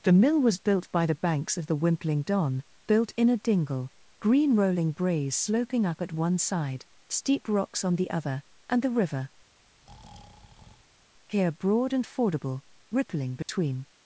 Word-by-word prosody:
The 185 - +6
mill 270 - +7
was 230 -9 +3
built 195 -3 0
by 170 -1 +2
the 160 -3 0
banks 165 -2 0
of 165 -3 -5
the 165 - +1
wimpling 160 -2 0
Don, 145 -8 0 0.2
built 220 +1 +3
in 235 0 +5
a 245 - +3
dingle, 150 - -1 0.3
green 265 +4 +5
rolling 180 -6 +2
braes 155 -5 -1
sloping 230 - +1
up 170 -1 -3
at 170 -2 -5
one 165 +3 0
side, 150 -8 -2 0.2
steep 275 -4 0
rocks 200 -2 0
on 180 -2 +1
the 185 0 -1
other, 145 -4 -4 0.3
and 245 0 +2
the 265 0 0
river, 150 - -1 2.0
here 195 -4 +2
broad 215 - 0
and 255 -2 +1
fordable, 150 - -2 0.3
rippling 160 - -2
between. 140 -4 -3
180 Hz, 160 wpm, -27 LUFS, 150-220 Hz, 2.0 s, mill